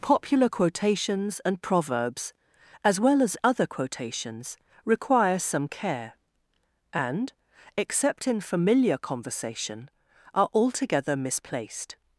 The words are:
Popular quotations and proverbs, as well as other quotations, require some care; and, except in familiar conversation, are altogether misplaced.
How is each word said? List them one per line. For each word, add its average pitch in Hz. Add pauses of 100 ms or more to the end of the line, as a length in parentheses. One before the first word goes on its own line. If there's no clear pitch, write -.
Popular 262
quotations 202
and 190
proverbs, 131 (540)
as 202
well 269
as 247
other 240
quotations, 120 (300)
require 220
some 147
care; 123 (760)
and, 156 (460)
except -
in 226
familiar 190
conversation, 117 (460)
are 196
altogether 214
misplaced. - (240)